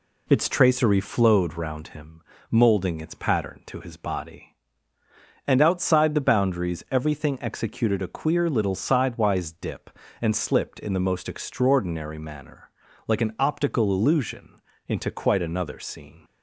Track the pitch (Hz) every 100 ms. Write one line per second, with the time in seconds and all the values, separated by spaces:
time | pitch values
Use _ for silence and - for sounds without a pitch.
0 | _ _ _ 131 - - 127 123 117 98
1 | - - 117 104 85 80 80 78 78 -
2 | 78 80 _ - _ 113 120 107 90 80
3 | 78 - - 90 73 73 - 98 92 82
4 | 82 73 76 78 - _ _ _ _ _
5 | _ _ _ _ - 131 151 180 - 156
6 | 156 151 131 110 95 87 87 87 - 131
7 | 143 151 147 135 120 - 110 - 110 98
8 | 92 - 156 170 170 127 98 92 - 127
9 | 131 113 107 95 82 - 82 69 - -
10 | - - 113 107 - 127 - - 104 92
11 | 92 92 - - - - 127 139 92 82
12 | 76 78 78 73 69 71 - _ _ -
13 | - 110 110 - 143 - 143 - 104 95
14 | 120 165 113 - - - _ _ - 107
15 | 98 - 127 101 85 87 78 69 - -
16 | 73 80 _ _